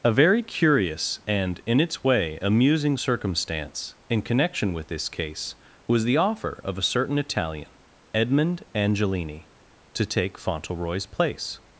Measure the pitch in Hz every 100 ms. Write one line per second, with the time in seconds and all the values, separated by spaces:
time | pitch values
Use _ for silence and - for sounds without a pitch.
0 | 123 110 165 226 233 - 160 139 90 78
1 | - - - 104 92 87 - 120 165 -
2 | 131 123 82 78 101 110 131 160 147 135
3 | - 117 98 85 - 80 73 - - -
4 | _ 113 - 120 165 - 104 82 80 80
5 | - - 78 78 - - - - - 117
6 | 113 135 196 220 - - - 92 - 123
7 | 120 143 143 - 82 78 73 - _ _
8 | _ 110 117 139 160 175 - 107 104 101
9 | 101 92 80 76 - - _ _ _ -
10 | 104 110 95 - - 80 - 87 85 92
11 | - - 170 73 - - -